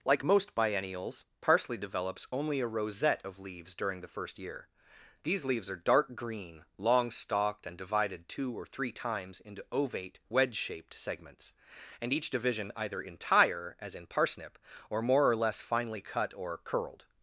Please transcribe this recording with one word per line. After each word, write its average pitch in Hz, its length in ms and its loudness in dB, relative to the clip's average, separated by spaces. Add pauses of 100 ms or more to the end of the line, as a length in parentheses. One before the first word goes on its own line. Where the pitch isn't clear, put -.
Like 143 200 4
most 190 320 4
biennials, 98 680 0 (160)
parsley 160 360 4
develops 95 540 -2
only 143 300 0
a 120 60 0
rosette 110 580 0
of 95 140 -8
leaves 90 360 -12
during 95 260 -2
the 87 60 -12
first 90 320 -8
year. 90 300 -10 (560)
These 156 200 -2
leaves 117 240 0
are 95 60 -2
dark 127 400 4
green, 98 480 -8 (140)
long 120 340 4
stalked 104 560 0
and 87 100 -10
divided 95 520 -2
two 127 280 -4
or 90 80 -8
three 127 280 -6
times 98 480 -6
into 101 320 -12
ovate, 113 560 -2
wedge 123 260 4
shaped - 380 -6
segments, 82 600 -8 (480)
and 123 120 -2
each - 180 -2
division 110 460 0
either 98 240 -4
entire, 101 800 2
as 98 140 -8
in 87 120 -12
parsnip, 98 500 -2 (320)
or 110 140 0
more 131 260 6
or 117 60 4
less 110 260 0
finely 117 400 -2
cut - 320 -2
or 87 260 -6
"curled." - 480 -2 (160)